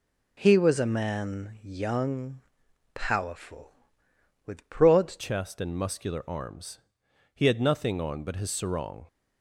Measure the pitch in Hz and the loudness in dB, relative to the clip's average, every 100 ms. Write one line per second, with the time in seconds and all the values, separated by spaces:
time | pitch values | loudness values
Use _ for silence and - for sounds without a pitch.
0 | _ _ _ _ 202 196 175 139 117 113 | _ _ _ _ 6 8 6 4 0 0
1 | 107 104 98 98 104 110 104 92 104 120 | 0 -2 -4 -6 -8 -14 -12 -6 -2 -2
2 | 135 135 127 135 _ _ _ _ _ - | -2 -4 -8 -14 _ _ _ _ _ -8
3 | - 107 87 85 - 78 - _ _ _ | -2 -2 -2 -12 -16 -18 -20 _ _ _
4 | _ _ _ _ - 98 _ - 160 170 | _ _ _ _ -14 -14 _ 6 8 8
5 | 175 - - 104 92 - 87 87 95 - | 4 -8 -6 -6 -6 -8 -6 -2 -4 -4
6 | 101 82 - 85 62 50 - - _ _ | -6 -6 -6 -8 -8 -12 -16 -18 _ _
7 | _ _ _ _ 139 113 131 147 120 92 | _ _ _ _ 2 4 0 0 -2 -2
8 | 80 73 78 92 101 - 95 87 55 50 | -4 -6 -6 -6 -6 -4 -4 -4 -6 -12
9 | 67 _ _ _ | -18 _ _ _